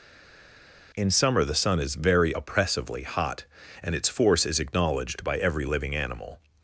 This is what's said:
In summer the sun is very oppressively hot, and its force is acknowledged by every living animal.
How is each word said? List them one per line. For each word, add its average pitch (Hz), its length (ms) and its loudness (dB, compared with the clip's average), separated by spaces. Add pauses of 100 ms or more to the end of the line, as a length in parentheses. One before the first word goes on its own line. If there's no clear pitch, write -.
(960)
In 104 140 2
summer 117 340 4
the 71 120 0
sun 92 240 2
is 69 160 -4
very 87 380 4
oppressively - 720 -2
hot, - 420 -6 (360)
and 85 140 -4
its - 140 -2
force 101 360 4
is 73 140 -2
acknowledged 71 640 -2
by 73 160 -2
every 78 260 0
living 69 300 -2
animal. 60 460 -8 (240)